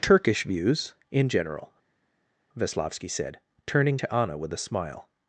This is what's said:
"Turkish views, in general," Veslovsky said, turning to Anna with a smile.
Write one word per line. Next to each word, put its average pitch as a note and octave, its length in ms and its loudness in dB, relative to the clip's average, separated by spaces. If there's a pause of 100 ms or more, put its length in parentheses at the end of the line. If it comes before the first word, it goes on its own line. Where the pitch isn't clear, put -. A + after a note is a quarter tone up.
"Turkish F#3+ 440 4
views, G2 500 0 (160)
in C3+ 180 4
general," E2 440 -2 (840)
Veslovsky F2 520 -4
said, D2 300 -6 (260)
turning C#3+ 320 2
to - 180 -4
Anna G2+ 240 0
with D#2 160 -6
a - 100 -8
smile. E2+ 460 -6 (200)